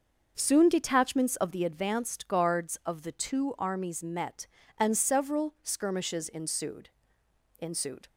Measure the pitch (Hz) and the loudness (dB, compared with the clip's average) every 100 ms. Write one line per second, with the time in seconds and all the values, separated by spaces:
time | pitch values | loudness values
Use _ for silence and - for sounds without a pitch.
0 | _ _ _ - - 285 339 311 - 262 | _ _ _ -6 4 8 8 6 4 2
1 | 254 269 254 - 185 180 175 160 196 226 | 4 2 0 0 -4 0 -2 -2 -2 -2
2 | 240 - - 185 175 175 170 - - 165 | -4 -10 -2 2 4 2 -4 -8 -6 -6
3 | 165 - - 269 277 - 185 190 185 165 | -10 -6 -4 -2 -2 -2 -4 -2 -4 -6
4 | 165 175 143 - - _ - - 214 220 | -6 -4 -6 -8 -18 _ -20 0 2 4
5 | - 262 277 294 302 _ - - 202 185 | 4 2 2 -2 -2 _ -8 -4 -2 -2
6 | 175 170 156 160 156 - 147 - - _ | -2 -4 -6 -8 -6 -4 -6 -8 -18 _
7 | _ _ _ _ _ _ 165 165 139 - | _ _ _ _ _ _ -8 -6 -6 -8
8 | - | -18